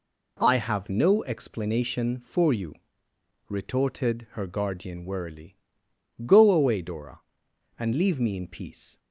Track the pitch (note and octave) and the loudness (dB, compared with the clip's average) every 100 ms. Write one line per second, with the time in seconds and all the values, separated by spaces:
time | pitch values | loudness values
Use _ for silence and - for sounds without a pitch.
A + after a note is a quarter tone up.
0 | _ _ _ - A#2+ B2+ A2 G#2 F#2+ G2 | _ _ _ 0 2 2 0 -4 -2 2
1 | E3 G#3+ - A#2 - - G#2+ A2+ B2 - | 2 2 -2 -8 -8 -6 -2 0 -2 -2
2 | A#2+ B2 - - E3 A2+ F2 - _ _ | -2 -4 -4 0 2 2 -4 -12 _ _
3 | _ _ _ _ _ G2+ - B2+ C3+ - | _ _ _ _ _ -6 -2 -2 -2 0
4 | B2 A#2 A#2 - F#2+ G2+ G2+ F#2 F2+ F2 | -2 -2 -8 -8 -4 -2 -2 -4 -8 -8
5 | F2 F#2+ F2 D#2 E2+ _ _ _ _ _ | -6 -6 -6 -10 -18 _ _ _ _ _
6 | _ - A#2+ G3+ G#3+ F3 C3+ G#2 F2 D#2+ | _ -12 6 8 8 6 4 0 -4 -10
7 | C#2+ - _ _ _ _ _ - A#2 B2+ | -12 -20 _ _ _ _ _ -6 -2 2
8 | G3 C#3+ A#2 F#2+ F#2 - E2 - - - | 0 2 -2 -2 -8 -10 -12 -10 -14 -16
9 | _ | _